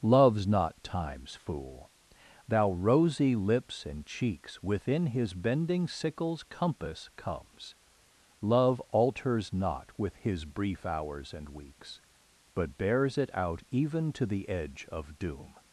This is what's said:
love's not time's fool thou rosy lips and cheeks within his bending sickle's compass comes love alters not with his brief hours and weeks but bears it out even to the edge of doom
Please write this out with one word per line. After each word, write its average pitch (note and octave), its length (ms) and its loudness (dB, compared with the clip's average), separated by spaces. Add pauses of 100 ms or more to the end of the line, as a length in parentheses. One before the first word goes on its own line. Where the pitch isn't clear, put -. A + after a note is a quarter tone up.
love's A2+ 440 8
not F#2+ 360 2
time's C#2+ 520 -6
fool C2 580 -10 (560)
thou G#2+ 240 4
rosy C3+ 640 4
lips A2 500 0
and D2 220 -8
cheeks - 560 -4
within B2 440 0
his A#2 280 -2
bending D#3 540 0
sickle's E3 560 -4
compass - 720 -4
comes - 580 -10 (680)
love B2 380 4 (120)
alters A#2 600 2
not F2+ 460 -2
with G2+ 160 -2
his F2+ 300 -2
brief F#2+ 400 -4
hours D2+ 480 -6
and D2+ 160 -12
weeks C#2+ 520 -16 (540)
but E2+ 220 -2
bears B2+ 420 0
it C3 160 0
out F#2 360 -2
even D3+ 420 0
to - 120 -2
the G2 240 -4
edge D2+ 420 -6
of D#2 280 -10
doom D#2 380 -8 (160)